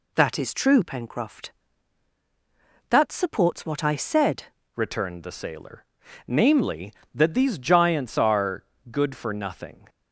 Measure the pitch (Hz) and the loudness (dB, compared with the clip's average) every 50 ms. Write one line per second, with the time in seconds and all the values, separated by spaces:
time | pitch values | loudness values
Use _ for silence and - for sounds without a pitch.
0 | _ _ _ - 147 120 - - 135 - - - - 262 285 254 196 - - 127 | _ _ _ 2 2 2 2 -4 -6 -6 -6 0 2 4 4 4 4 0 -6 -8
1 | 117 113 - 127 113 110 - - - - _ _ _ _ _ _ _ _ _ _ | -8 -8 -8 -8 -8 -8 -10 -18 -20 -20 _ _ _ _ _ _ _ _ _ _
2 | _ _ _ _ _ _ _ _ _ _ _ _ _ _ _ _ _ _ 233 269 | _ _ _ _ _ _ _ _ _ _ _ _ _ _ _ _ _ _ 4 4
3 | 311 - - - - 330 - - 180 175 - - - 165 151 - - 151 151 139 | 4 2 -2 -4 -4 -2 2 2 2 2 2 -2 -8 -6 -6 -2 0 0 0 -2
4 | - - - 311 294 185 - - - _ _ _ _ _ _ - 113 - - 117 | -4 0 2 2 2 2 0 -2 -10 _ _ _ _ _ _ -4 -4 -4 -2 -6
5 | 98 90 87 87 82 90 - - - 87 80 78 - - - - _ _ _ _ | -4 -4 -6 -10 -12 -12 -12 -10 -10 -10 -10 -10 -14 -16 -18 -20 _ _ _ _
6 | _ - - - _ - 120 139 202 277 311 285 151 98 82 80 90 104 _ _ | _ -20 -20 -20 _ -2 0 2 4 4 4 4 2 0 -4 -6 -8 -14 _ _
7 | _ _ _ 117 151 170 160 254 262 277 202 139 120 - 180 175 170 175 170 151 | _ _ _ 2 2 2 4 0 0 0 -2 -4 2 4 4 6 6 4 2 0
8 | 131 117 - 147 120 110 107 104 101 98 92 90 _ _ _ _ _ 120 113 143 | -2 -4 0 2 2 4 4 2 2 -2 -4 -6 _ _ _ _ _ -8 -2 -2
9 | 143 139 139 - - 113 104 104 104 95 90 - - 78 73 80 95 - _ _ | -2 -2 -4 -6 -6 -6 -4 -4 -6 -8 -8 -10 -14 -16 -16 -20 -20 -20 _ _
10 | _ _ | _ _